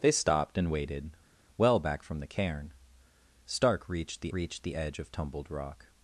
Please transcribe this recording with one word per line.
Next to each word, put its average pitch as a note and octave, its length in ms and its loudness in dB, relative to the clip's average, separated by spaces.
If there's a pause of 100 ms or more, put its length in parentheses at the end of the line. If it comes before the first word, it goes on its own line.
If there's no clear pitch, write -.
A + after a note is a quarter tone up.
They C#3+ 100 6
stopped D#2 460 2
and F2 140 2
waited, C#2+ 440 -4 (420)
well A2+ 220 6
back D2 220 -2
from D#2 180 -8
the C#2+ 80 -8
cairn. D#2 460 -4 (720)
Stark - 440 2
reached E2 320 -6
the F2 120 -6
reached F2 300 -4
the E2+ 120 -6
edge D#2 240 -4
of D2+ 120 -10
tumbled C#2+ 400 -6
rock. C#2+ 380 -10 (140)